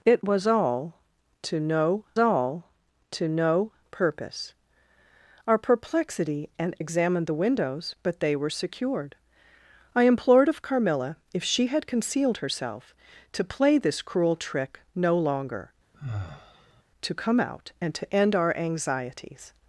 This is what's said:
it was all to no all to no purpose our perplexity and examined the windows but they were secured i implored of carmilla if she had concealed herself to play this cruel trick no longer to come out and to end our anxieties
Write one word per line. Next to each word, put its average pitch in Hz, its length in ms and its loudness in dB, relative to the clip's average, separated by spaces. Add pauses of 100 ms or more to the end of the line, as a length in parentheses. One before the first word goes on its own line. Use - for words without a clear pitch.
it 233 200 6
was 196 240 0
all 165 480 0 (480)
to 165 160 -4
no 160 460 0 (140)
all 170 460 2 (460)
to 170 160 -2
no 165 440 2 (200)
purpose - 600 -4 (920)
our 226 120 4
perplexity 196 1000 0
and 170 200 -4
examined 170 500 0
the 160 60 -2
windows 170 720 -2
but 170 180 -2
they 151 160 0
were 147 120 -2
secured 180 680 -6 (800)
i 240 80 4
implored 247 440 6
of 311 140 -2
carmilla 160 560 0 (160)
if 180 100 -4
she - 240 0
had 285 200 -2
concealed 247 500 0
herself 127 580 -8 (380)
to 202 100 -4
play 285 340 2
this 160 240 0
cruel 170 360 0
trick - 420 -6 (160)
no 175 220 2
longer 139 560 -4 (1300)
to - 140 -8
come 233 240 0
out - 320 -6 (100)
and 165 140 -2
to - 180 -8
end 202 220 4
our 170 200 2
anxieties 139 1000 -6 (140)